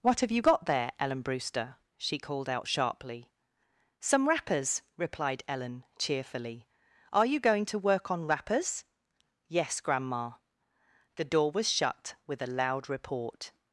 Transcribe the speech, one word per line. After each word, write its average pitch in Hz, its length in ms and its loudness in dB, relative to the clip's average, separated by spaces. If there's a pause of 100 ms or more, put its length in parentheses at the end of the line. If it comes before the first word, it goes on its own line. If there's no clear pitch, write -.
"What 240 200 4
have 226 100 2
you 233 100 2
got 302 260 4
there, 127 320 0
Ellen 135 240 -2
Brewster?" 127 540 -4 (220)
she - 220 -4
called 139 280 -6
out 127 220 -4
sharply. 123 640 -4 (640)
"Some 277 300 4
wrappers," 170 520 0 (140)
replied 143 500 -4
Ellen, 123 400 -6 (120)
cheerfully. 120 680 -4 (440)
"Are 208 140 6
you 277 160 0
going 214 240 4
to 214 120 -4
work 196 320 2
on 175 160 0
wrappers?" 202 600 0 (640)
"Yes, 160 320 -2
grandma." 127 520 -2 (840)
The 160 80 -2
door 151 260 4
was 117 180 -2
shut - 460 -2 (120)
with 143 140 -6
a 127 60 -4
loud 131 420 0
report. 127 640 -6 (220)